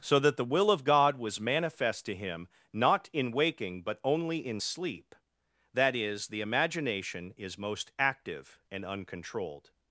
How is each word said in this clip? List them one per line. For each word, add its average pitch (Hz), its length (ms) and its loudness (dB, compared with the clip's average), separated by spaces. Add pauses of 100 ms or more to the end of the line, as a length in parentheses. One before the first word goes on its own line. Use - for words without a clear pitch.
So 143 180 6
that 139 160 6
the 131 80 -2
will 170 280 4
of 151 140 2
God 143 340 6
was 110 220 -4
manifest 127 680 0
to 101 100 -4
him, 87 320 -6 (260)
not 131 400 2
in 131 180 0
waking, 117 500 -2
but 107 220 -6
only 165 420 -2
in 110 160 -4
sleep, 151 560 -8 (580)
that 127 220 4
is, 104 340 -4
the 107 120 -6
imagination 110 960 -2
is 95 220 -10
most 104 400 -6
active 98 600 -4 (120)
and 98 140 -8
uncontrolled. 90 880 -8 (200)